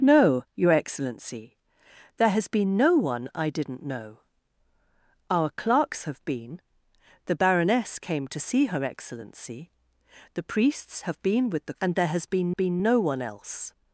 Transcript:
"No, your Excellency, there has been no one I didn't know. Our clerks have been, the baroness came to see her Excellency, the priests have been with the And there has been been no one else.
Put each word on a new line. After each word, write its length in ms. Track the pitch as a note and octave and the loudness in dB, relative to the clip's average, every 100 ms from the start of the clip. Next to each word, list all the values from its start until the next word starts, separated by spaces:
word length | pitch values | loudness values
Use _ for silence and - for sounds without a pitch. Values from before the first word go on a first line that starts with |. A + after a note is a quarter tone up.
"No, 420 | C4+ D4+ F#3+ B2+ - | 6 6 6 2 -4
your 160 | - F3+ | 0 4
Excellency, 840 | D#3 - - C3+ A#2 - A#2 A2 _ _ _ _ - - _ | 4 2 -6 -6 -8 -12 -14 -14 _ _ _ _ -20 -20 _
there 160 | A3+ | 2
has 140 | G3+ - | 2 0
been 280 | G#3+ G3 | 0 2
no 200 | G3 D4 | 4 4
one 340 | F4 E3 A#2+ B2+ | 4 2 -4 -6
I 160 | - D#3 | -4 -4
didn't 340 | D3+ C#3+ C3 | -4 -6 -6
know. 360 | C#3+ B2+ A2 G#2+ _ _ _ _ _ _ _ _ _ _ _ | -8 -8 -10 -18 _ _ _ _ _ _ _ _ _ _ _
Our 220 | F3 D#3 | 0 0
clerks 540 | - A3 B3+ - - | -2 2 2 2 -4
have 200 | - C3+ | -10 -8
been, 340 | - B2+ A#2 - _ _ _ _ _ _ | -6 -6 -8 -16 _ _ _ _ _ _
the 100 | - | -6
baroness 640 | E3+ F#3 F3+ E3+ A#3+ G#3+ - | 2 4 4 4 2 0 -12
came 280 | - D#3 C#3 | -6 -6 -4
to 100 | D#3 | -8
see 260 | - B3 | -2 0
her 180 | C4+ E3+ | 2 0
Excellency, 840 | C3+ - - A#2 G#2+ - - A#2 E3 _ _ _ _ - - | -4 -6 -12 -12 -12 -16 -14 -14 -14 _ _ _ _ -20 -10
the 100 | - | -10
priests 580 | - A3 C4 - - - | -2 2 2 2 -14 -10
have 200 | - - | -8 -4
been 300 | F#3+ A3+ B3+ | 0 0 0
with 160 | D#3+ - | -2 -6
the 80 | - | -2
And 140 | F#3 F3+ | 0 2
there 120 | E3+ | 0
has 160 | E3+ | -2
been 320 | - F#3 F3 | -2 -2 0
been 320 | F3 F#3 F3 | 0 0 0
no 180 | G#3 B3 | 2 2
one 220 | E3+ C3+ | 2 -2
else. 500 | A#2+ G#2 - - - _ _ | -6 -10 -16 -14 -14 _ _